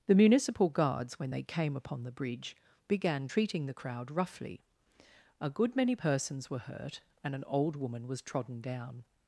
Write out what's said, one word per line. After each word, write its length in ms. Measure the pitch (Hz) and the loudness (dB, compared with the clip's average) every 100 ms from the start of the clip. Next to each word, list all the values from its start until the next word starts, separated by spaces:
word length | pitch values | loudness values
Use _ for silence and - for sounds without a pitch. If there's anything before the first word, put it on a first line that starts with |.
| - | 8
The 80 | |
Municipal 540 | 196 214 262 - 233 180 | 8 10 8 4 2 2
Guards, 500 | 143 147 131 123 - | 4 2 0 -6 -6
when 120 | 131 | -6
they 140 | 131 | -4
came 320 | 131 170 156 135 | -4 -2 -2 -2
upon 280 | - 135 | -6 -8
the 80 | 120 | -8
bridge, 440 | 123 131 123 - - _ _ - | -6 -6 -4 -10 -14 _ _ -2
began 400 | 202 190 143 | 0 0 -2
treating 420 | 135 - 214 175 139 | 0 0 0 -2 -4
the 80 | |
crowd 360 | 131 131 120 123 | -6 -8 -6 -4
roughly, 500 | 156 185 - 123 - _ _ _ _ - - _ _ | -4 -4 -6 -12 -12 _ _ _ _ -20 -20 _ _
a 100 | 147 | -8
good 240 | 139 240 262 | 0 0 2
many 180 | 247 | 0
persons 580 | 254 156 139 - 135 - | 2 2 0 -2 -8 -6
were 80 | 127 | -8
hurt, 440 | - - 147 - _ _ | -8 -10 -10 -12 _ _
and 120 | 147 | -8
an 100 | 135 | -6
old 320 | - 143 151 147 | -2 0 0 0
woman 300 | 127 117 123 | -6 -6 -6
was 160 | 131 | -8
trodden 380 | - 143 123 120 | -4 -4 -4 -8
down. 440 | 120 127 123 120 - _ | -8 -8 -10 -14 -18 _